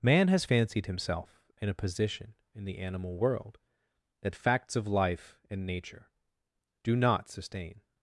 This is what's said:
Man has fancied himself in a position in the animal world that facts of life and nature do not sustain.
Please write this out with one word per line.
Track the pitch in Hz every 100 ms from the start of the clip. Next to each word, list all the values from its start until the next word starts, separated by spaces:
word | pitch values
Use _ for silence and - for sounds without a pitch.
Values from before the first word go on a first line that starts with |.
Man | 123 160 185
has | 185
fancied | - 120 113 110 101
himself | 92 - 85 - _ _ _
in | 104
a |
position | 95 98 90 107 - 110 - _
in | 110
the | 98 92
animal | 92 92 92 87
world | 123 123 110 - _ _ _ _ _ _
that | 98
facts | - 123 123 -
of | 123 104
life | 101 92 87 - _ _
and | 98 92
nature | 90 - - _ _ _ _ _ _ _ _
do | -
not | 120 123 107 -
sustain. | - - 98 82 110 _ _